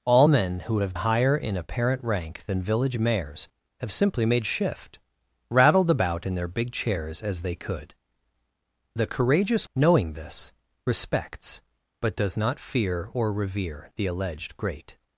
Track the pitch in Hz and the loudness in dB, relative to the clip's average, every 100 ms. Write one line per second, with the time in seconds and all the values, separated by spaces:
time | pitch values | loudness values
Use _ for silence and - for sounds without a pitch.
0 | - 123 151 139 92 90 - 107 98 90 | 6 6 8 6 4 -2 -2 0 0 0
1 | 110 113 131 147 120 95 - - 120 131 | 0 2 2 2 0 -4 -4 -2 0 0
2 | 117 98 80 - - 92 92 110 135 120 | -2 -2 -2 -10 -4 -2 0 0 0 0
3 | 117 107 73 76 - _ _ _ 113 - | 0 0 -4 -10 -12 _ _ _ -6 2
4 | 202 - 113 120 113 - 196 - - - | 2 2 2 2 0 -4 -4 -6 -16 -20
5 | _ _ _ _ _ 120 135 180 170 135 | _ _ _ _ _ 6 6 6 4 2
6 | 90 85 95 90 87 90 123 - 120 90 | 2 0 -2 -2 -2 -4 -4 -4 -2 -2
7 | 78 80 107 90 87 82 - 80 76 _ | -4 -6 -6 -4 -4 -6 -6 -6 -8 _
8 | _ _ _ _ _ _ _ _ _ 113 | _ _ _ _ _ _ _ _ _ -4
9 | 107 - 120 156 202 226 - 131 151 165 | -4 0 2 2 2 0 -2 2 4 4
10 | 82 76 80 - - _ _ _ - 113 | 2 -8 -10 -10 -10 _ _ _ -2 -2
11 | - 127 - - - - _ _ _ _ | -2 -4 -6 -12 -8 -10 _ _ _ _
12 | 113 - 101 110 110 147 - 131 98 87 | -4 -2 -2 0 -2 -4 -4 -2 0 -2
13 | 85 123 110 101 98 95 90 76 - - | -4 -2 -2 -2 -4 -2 -4 -6 -12 -4
14 | 95 90 92 78 - - 101 76 - - | -4 -2 -4 -6 -12 -6 -6 -6 -14 -20
15 | _ | _